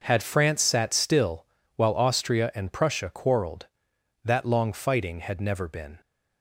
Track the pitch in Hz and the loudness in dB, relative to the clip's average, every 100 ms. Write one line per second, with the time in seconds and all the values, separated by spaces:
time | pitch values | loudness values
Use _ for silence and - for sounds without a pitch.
0 | - 117 - 151 151 151 - 120 113 - | 2 2 2 2 2 2 2 2 0 -2
1 | - 156 101 80 _ _ _ - 110 104 | 2 2 2 -4 _ _ _ 0 2 4
2 | 123 120 - 120 117 107 95 - 156 - | 2 0 0 0 0 -4 -8 -2 0 0
3 | 90 - 135 123 85 80 - _ _ _ | -8 -2 2 2 0 -8 -16 _ _ _
4 | _ _ 110 123 120 117 113 - - 131 | _ _ -2 0 2 0 0 -2 0 0
5 | 92 85 - 92 101 95 85 82 73 78 | -2 -8 -8 -4 -2 -2 -4 -8 -12 -16
6 | _ _ _ _ | _ _ _ _